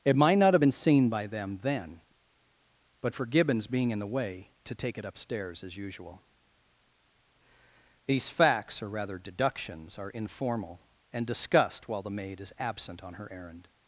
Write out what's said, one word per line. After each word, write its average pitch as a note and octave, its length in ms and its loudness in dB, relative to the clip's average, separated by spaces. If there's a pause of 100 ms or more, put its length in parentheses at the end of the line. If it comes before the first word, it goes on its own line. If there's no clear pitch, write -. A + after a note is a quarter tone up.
It C#3 120 6
might D#3 220 8
not G3 160 8
have D#3+ 100 6
been C#3 120 6
seen C#3 360 6
by G#2+ 180 -2
them G2 360 -6
then, F2+ 380 -6 (1000)
but A#2+ 140 -2
for B2+ 120 -4
Gibbons B2 400 2
being B2 240 0
in G#2 80 -2
the G2+ 80 -4
way G2+ 440 -6 (140)
to A#2+ 100 -10
take A#2+ 220 -6
it G#2 80 -10
upstairs F#2+ 600 -8
as F2 120 -12
usual. F#2 460 -12 (1800)
These C3+ 220 0
facts, C3+ 520 2
or G#2+ 80 -6
rather G2 300 -6
deductions, F2+ 800 -6
are G2+ 120 -10
informal, A2 680 -6 (320)
and A#2 140 -4
discussed A#2+ 640 0
while G#2 140 -4
the G2+ 80 -8
maid G2 300 -8
is G2 180 -12
absent A2 440 -8
on F2+ 120 -14
her G2+ 160 -14
errand. F2 380 -16 (180)